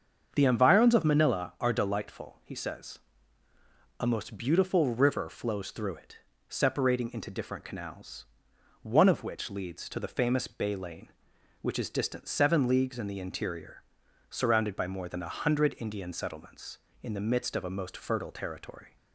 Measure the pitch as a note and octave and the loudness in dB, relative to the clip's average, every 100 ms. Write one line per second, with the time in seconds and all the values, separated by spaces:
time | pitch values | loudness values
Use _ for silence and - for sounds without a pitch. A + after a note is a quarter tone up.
0 | _ _ _ - C3+ A#2 C3 F#3+ A#3+ G#3+ | _ _ _ 2 4 6 8 8 8 6
1 | D3+ D3 D3+ F#2+ F#2 _ A#2+ A2+ G2+ G2+ | 4 4 4 2 -4 _ 0 2 0 -2
2 | - - - - _ C3+ - D2+ - - | -4 -12 -14 -16 _ -8 -6 -8 -14 -18
3 | _ _ _ _ _ _ _ _ _ _ | _ _ _ _ _ _ _ _ _ _
4 | B2 A2+ - G2 A2+ E3+ F#3 F#3 C#3 A#2 | 0 0 -4 -6 0 2 2 2 2 4
5 | C#3 - E2 - A#2 G#2 G2 - G#2 D#2+ | 2 2 -8 -6 -4 -2 -4 -6 -6 -6
6 | - - _ _ _ - C3+ C#3+ C3 B2 | -14 -20 _ _ _ 0 0 2 2 2
7 | A#2 A#2 G2+ G2+ - F2 - F#2 E2+ F2+ | -2 -6 -6 -6 -6 -10 -8 -8 -8 -10
8 | - - - _ _ _ _ _ A2 B2 | -14 -16 -18 _ _ _ _ _ 2 6
9 | F#3+ D3+ G#2+ E2+ - G2 F2+ E2 - - | 6 6 -2 -6 -6 -4 -6 -8 -8 -6
10 | G2+ - A#2+ B2+ - _ G#2 G2+ F2+ E2+ | -4 0 2 2 -2 _ -2 -2 -6 -10
11 | G#2 _ _ _ _ _ B2+ A#2+ G#2+ C3+ | -16 _ _ _ _ _ -4 -2 -2 -2
12 | - - - - C#3+ D#3+ B2 C3 C3 B2 | -4 -6 -8 0 4 4 4 2 2 -4
13 | G#2 G2 F#2 F#2 G2+ E2+ F#2 - _ _ | -6 -4 -6 -4 -4 -4 -10 -20 _ _
14 | _ _ _ - A#2 A2+ G#2+ G2 F#2 F#2+ | _ _ _ -2 2 4 2 -2 -4 -4
15 | F2+ F#2+ E2 - D3 D3 D3 - A2 G#2 | -4 -6 -6 -2 0 2 2 0 -6 -4
16 | F2+ - F#2+ D#2+ - - - - _ _ | -6 -6 -6 -8 -14 -16 -16 -16 _ _
17 | A#2+ G2+ G#2+ B2 - G#2+ F2+ G2 F#2 - | -6 -4 0 0 0 -4 -4 -4 -6 -10
18 | - A2 E2+ - F2+ D#2+ - - - _ | -4 -4 -4 -8 -8 -8 -12 -16 -20 _
19 | _ | _